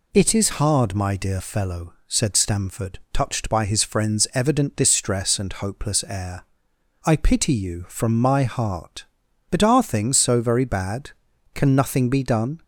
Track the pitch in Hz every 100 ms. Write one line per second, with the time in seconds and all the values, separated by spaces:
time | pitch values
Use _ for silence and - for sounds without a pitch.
0 | _ 202 - 226 214 - 151 147 113 101
1 | 98 98 95 95 - 107 95 87 85 -
2 | _ - 107 - - 101 95 - 95 -
3 | - - - - - 110 104 107 - 110
4 | 107 107 - 131 127 147 143 - 139 -
5 | - 98 - - 95 - 101 98 104 98
6 | - 98 92 90 _ _ _ _ _ _
7 | - 160 - 254 - 120 92 85 87 -
8 | 117 113 127 139 127 - 110 87 - -
9 | - _ _ _ _ 175 208 254 - 107
10 | 110 135 - 120 117 120 131 98 92 117
11 | - - _ _ _ - 143 135 127 139
12 | 123 135 127 113 120 160